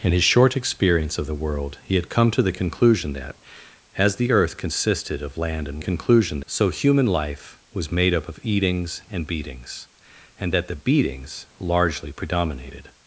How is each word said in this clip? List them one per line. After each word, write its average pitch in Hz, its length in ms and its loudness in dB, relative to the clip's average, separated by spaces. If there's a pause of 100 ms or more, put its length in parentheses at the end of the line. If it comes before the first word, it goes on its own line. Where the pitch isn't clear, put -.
In 87 100 4
his 87 100 4
short 123 340 6
experience 87 600 0
of 73 80 -4
the 73 120 -6
world 73 440 -4
he - 100 -2
had 90 160 0
come 117 220 4
to 127 100 0
the 98 100 2
conclusion 90 640 2
that, 67 220 -10 (600)
as 101 200 2
the 123 160 -2
earth 98 260 2
consisted 82 640 -4
of 71 160 -8
land 80 300 -4
and 73 160 -8
conclusion, 90 680 2
so - 240 0
human 139 360 2
life 76 560 -4 (120)
was 82 180 -4
made 90 220 4
up 80 140 -2
of 82 160 -12
eatings 92 680 0
and 90 160 -4
beatings, 73 600 -10 (500)
and 87 160 -4
that 87 140 0
the 85 80 -6
beatings 71 680 -2 (120)
largely 85 540 0
predominated. 80 800 -6 (160)